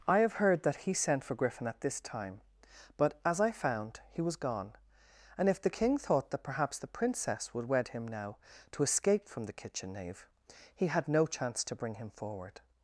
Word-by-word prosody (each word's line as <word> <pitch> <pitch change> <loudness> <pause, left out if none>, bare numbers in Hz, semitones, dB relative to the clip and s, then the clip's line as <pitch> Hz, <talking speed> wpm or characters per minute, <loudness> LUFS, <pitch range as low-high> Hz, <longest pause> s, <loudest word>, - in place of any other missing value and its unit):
I 185 +3 +7
have 225 -1 +5
heard 195 -5 +5
that 145 -1 +2
he 190 - -2
sent 145 -7 +3
for - - -4
Griffin 125 -2 -1
at 115 - -6
this 140 - -2
time; 100 -1 -8 0.6
but, 150 0 +2
as 170 +3 +2
I 220 +2 +5
found, 110 - -3
he - - -5
was 170 0 0
gone; 110 - -4 0.6
and 185 - +3
if 195 -1 +4
the 195 - +3
king 245 +8 +2
thought - - +2
that - - -3
perhaps - - -2
the - - -10
princess 245 - -2
would 120 0 -4
wed 130 -4 +2
him 115 -1 -7
now 105 -2 -7 0.3
to 145 - +1
escape 200 +7 +4
from 115 - -8
the 105 - -8
kitchen 95 - -8
knave, 95 -2 -11 0.4
he 185 - +1
had 165 -1 0
no 155 +1 +6
chance 125 -6 -2
to - - -5
bring 115 -3 -6
him 110 -3 -11
forward. 100 -4 -10
140 Hz, 210 wpm, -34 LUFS, 110-185 Hz, 0.6 s, I